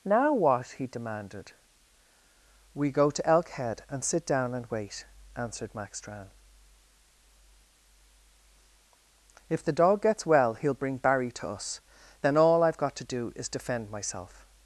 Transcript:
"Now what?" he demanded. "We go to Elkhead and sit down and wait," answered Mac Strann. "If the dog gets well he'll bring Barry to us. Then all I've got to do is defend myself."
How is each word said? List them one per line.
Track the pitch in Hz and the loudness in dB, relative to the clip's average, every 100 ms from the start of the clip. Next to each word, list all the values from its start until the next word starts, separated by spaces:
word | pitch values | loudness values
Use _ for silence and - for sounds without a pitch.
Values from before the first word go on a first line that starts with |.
"Now | 196 214 294 | 2 2 4
what?" | 277 156 127 123 | 4 4 2 -2
he | - 131 | -10 -8
demanded. | 120 113 107 98 101 - _ _ _ _ _ _ _ _ _ _ _ _ | -8 -8 -8 -10 -14 -18 _ _ _ _ _ _ _ _ _ _ _ _
"We | 143 143 | -4 -2
go | 139 147 | 2 2
to | - | 2
Elkhead | - 165 - - 120 104 - | 4 4 2 -6 -6 -6 -8
and | 139 | -6
sit | - - | -2 -4
down | - 139 123 | 0 0 0
and | 123 113 | -6 -6
wait," | 110 101 - - - - | -8 -8 -14 -18 -20 -16
answered | - 120 - 113 | -10 -10 -8 -10
Mac | 110 101 | -10 -12
Strann. | - - 104 95 _ _ _ _ _ _ _ _ _ _ _ _ _ _ _ _ _ _ _ _ _ _ _ _ _ _ _ _ _ _ - _ | -14 -14 -16 -18 _ _ _ _ _ _ _ _ _ _ _ _ _ _ _ _ _ _ _ _ _ _ _ _ _ _ _ _ _ _ -20 _
"If | 160 | -4
the | - | -2
dog | 151 170 202 | 4 4 4
gets | 220 214 160 | 0 0 4
well | 151 120 | 4 4
he'll | 110 147 | 0 -2
bring | 127 135 131 | -2 -4 0
Barry | 131 135 123 | 2 2 -2
to | - 82 | -8 -10
us. | 101 - - _ - - _ | -10 -12 -14 _ -20 -20 _
Then | 143 147 | 2 6
all | 160 170 | 6 6
I've | 165 160 | 4 2
got | 143 - | -4 -4
to | |
do | 127 127 117 | -8 -6 -6
is | - 120 | -8 -8
defend | 127 - 120 104 | -8 -6 -6 -6
myself." | 107 - 98 90 - - _ | -10 -10 -10 -14 -18 -20 _